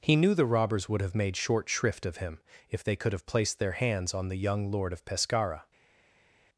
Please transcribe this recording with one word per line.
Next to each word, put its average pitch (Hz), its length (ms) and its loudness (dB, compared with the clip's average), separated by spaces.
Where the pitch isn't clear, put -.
He 156 140 4
knew 175 180 4
the 170 120 4
robbers 110 440 2
would 104 120 2
have 92 120 -2
made 98 240 0
short 113 320 0
shrift - 380 0
of 85 100 -6
him 82 240 -8
if - 120 -4
they 104 120 0
could 101 180 0
have 92 140 -8
placed - 320 0
their 98 140 0
hands 98 420 -2
on 95 140 -2
the 95 60 -4
young 101 360 -2
Lord 95 220 -2
of - 120 -12
Pescara. 98 600 -2